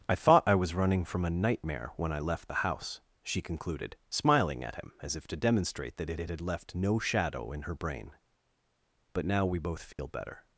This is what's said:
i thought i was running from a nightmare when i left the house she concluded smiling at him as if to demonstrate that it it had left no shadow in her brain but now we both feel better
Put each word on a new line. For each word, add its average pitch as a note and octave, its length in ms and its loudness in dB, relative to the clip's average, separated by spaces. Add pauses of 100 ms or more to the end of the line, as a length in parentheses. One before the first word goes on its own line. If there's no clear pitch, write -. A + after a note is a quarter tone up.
i F#2+ 80 4
thought D#3+ 300 8
i G2+ 100 8
was F2+ 180 2
running F#2+ 320 4
from F2+ 200 -2
a E2+ 40 0
nightmare E2 640 -2
when D#2+ 160 -2
i D2+ 80 -2
left E2 280 -4
the - 180 -4
house - 360 -4 (200)
she - 180 -4
concluded - 580 -6 (120)
smiling F2+ 540 2
at A1+ 120 -8
him - 240 -12
as D2 160 -6
if D#2 120 -8
to - 100 -6
demonstrate F2+ 600 0
that D#2+ 120 -4
it E2 100 -4
it E2+ 100 -4
had E2 120 -6
left F2 340 -6
no G2+ 240 2
shadow C#2+ 540 -2
in D2 100 -8
her E2+ 140 -6
brain D2 400 -6 (960)
but F2 120 -2
now G2 220 2
we F2+ 140 0
both D#2+ 240 -4
feel - 260 -10
better - 380 -10 (100)